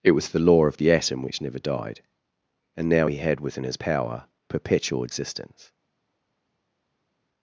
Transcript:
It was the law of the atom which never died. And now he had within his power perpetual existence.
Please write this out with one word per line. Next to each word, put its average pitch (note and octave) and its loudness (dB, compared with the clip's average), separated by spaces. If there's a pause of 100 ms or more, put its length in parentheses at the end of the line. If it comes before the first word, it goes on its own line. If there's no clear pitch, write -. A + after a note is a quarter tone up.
It F2+ 8
was C#2+ 0
the E2 0
law E2+ 6
of C#2+ 0
the D2+ 4
atom D#2 0
which B1+ -8
never C2 -8
died. A1+ -6 (760)
And E2 -2
now D#2+ 4
he D2 -2
had D2 -2
within C2+ -8
his B1+ -6
power B1 -4 (240)
perpetual D2 -2
existence. - -12 (1700)